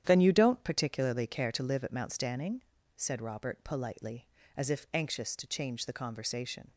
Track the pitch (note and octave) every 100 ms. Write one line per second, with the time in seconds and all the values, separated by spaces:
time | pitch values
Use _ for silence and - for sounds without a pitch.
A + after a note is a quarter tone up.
0 | - F3+ F#3 F#3 A3+ B3+ - D#3 D3+ -
1 | C3 A#2+ A#2 - B2 - C3 C3+ B2+ B2
2 | B2 - B2 B2 E3 B3+ _ _ _ -
3 | - B2+ A2+ G#2+ B2+ - - C#3 B2 -
4 | A2 A#2+ _ _ - - C3+ C#3+ - E3
5 | D#3 - A2 - - - C3+ A#2+ - -
6 | B2 A2+ A2 A#2+ B2 - -